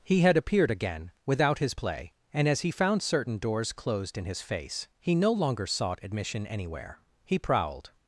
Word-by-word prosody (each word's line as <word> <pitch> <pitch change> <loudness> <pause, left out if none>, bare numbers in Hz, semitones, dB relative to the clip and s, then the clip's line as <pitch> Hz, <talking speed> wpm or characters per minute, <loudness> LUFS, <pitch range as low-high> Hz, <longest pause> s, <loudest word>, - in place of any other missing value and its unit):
He 190 -2 +4
had 180 -1 +8
appeared 195 - +4
again, 90 -5 -4
without 140 +2 +3
his 140 -5 0
play, - - -6 0.2
and 150 0 +3
as 145 -1 +3
he 175 - 0
found 190 +3 +2
certain 120 -4 0
doors 110 +1 -2
closed 100 -6 -4
in - - -5
his - - -5
face, - - -5
he 175 - +1
no 200 +6 +5
longer 135 - 0
sought 90 +2 -1
admission 105 +1 -5
anywhere. 90 -8 -8 0.3
He - - +1
prowled. - - -1
125 Hz, 185 wpm, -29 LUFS, 105-170 Hz, 0.3 s, had